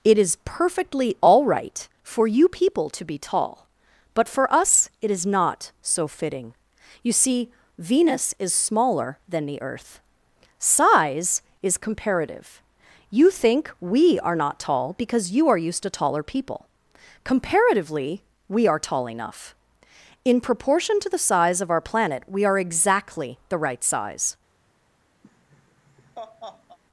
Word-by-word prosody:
It 220 +1 +6
is 195 -6 +3
perfectly 335 - -2
all 275 - +8
right - - -3
for 225 -1 -1
you 265 +11 +5
people 380 +3 -2
to - - -11
be - - -9
tall, - - -5 0.5
but 230 +1 +2
for 265 -1 0
us 350 +5 +6
it 220 - -1
is 195 -1 -2
not 190 -4 -1
so 165 -3 0
fitting. 135 -7 -9 0.5
You 240 - -1
see, 245 0 +3 0.3
Venus 270 - +1
is 185 -3 -1
smaller 220 - 0
than 160 -5 -5
the 140 -1 -10
earth. - - -12 0.6
Size 170 +3 +4 0.2
is 190 -2 +1
comparative. 205 -7 -6 0.5
You 305 - +6
think 290 -4 0
we 265 - +3
are 170 - -2
not 145 -2 -3
tall 180 - -3
because 235 -6 -3
you 295 +5 +2
are 235 -6 +5
used 165 +3 -4
to 195 - -4
taller 145 -2 -3
people. 270 - -8 0.6
Comparatively 200 - 0 0.3
we 220 +2 +1
are 155 - +1
tall 130 -5 -4
enough. 115 -1 -13 0.7
In 245 -1 +3
proportion 300 - 0
to 400 0 -6
the 370 - -2
size 180 - +3
of 190 -3 -5
our 165 -1 +1
planet 225 -1 -2
we 195 +2 -3
are 195 -1 +2
exactly 190 +3 0
the - - -2
right - - -5
size. - - -1
210 Hz, 140 wpm, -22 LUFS, 170-260 Hz, 0.7 s, all